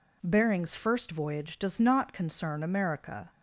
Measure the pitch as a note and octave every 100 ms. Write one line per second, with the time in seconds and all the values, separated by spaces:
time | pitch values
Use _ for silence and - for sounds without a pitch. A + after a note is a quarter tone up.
0 | _ _ F3 G#3 A3+ F#3 E3 - A3 A#3+
1 | - D#3+ D3+ D3 D3 - G3 - A#3 C4+
2 | C4+ - E3 - D#3+ D3+ D#3+ G3 F#3 D3
3 | - G#2 E3+ _